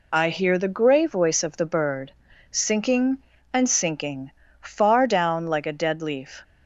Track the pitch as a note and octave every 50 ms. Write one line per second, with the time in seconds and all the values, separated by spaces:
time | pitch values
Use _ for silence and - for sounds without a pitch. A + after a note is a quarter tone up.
0 | _ _ - D#3+ E3 E3 D#3+ F3 F#3+ F3+ F#3 F3+ F#3+ F#3+ F#3+ - A3+ B3+ C#4 D4+
1 | E4 D#4 - F#3 F3 E3 D#3 - - D#3+ - - E3+ D#3+ - E3 D3+ C#3+ C#3 C3+
2 | C3+ C3+ _ _ _ _ - - - _ - - - - G#3+ G#3+ G#3 B3+ B3+ B3
3 | B3+ C4 C4+ C4+ _ _ _ _ _ _ - B3+ B3+ B3 - - - E3 D#3 -
4 | D3 C#3+ C#3 C3+ C3+ C3 _ _ _ _ _ _ - - - - G#3+ G#3 A3+ B3
5 | C4+ A#3+ G#3+ F3+ E3+ E3+ E3 E3 E3 E3 D#3 D3+ D3 D#3+ D3+ D3 E3 D#3+ D#3 D#3+
6 | D#3+ D#3 D3 C3+ C3 - - - - _ _ _ _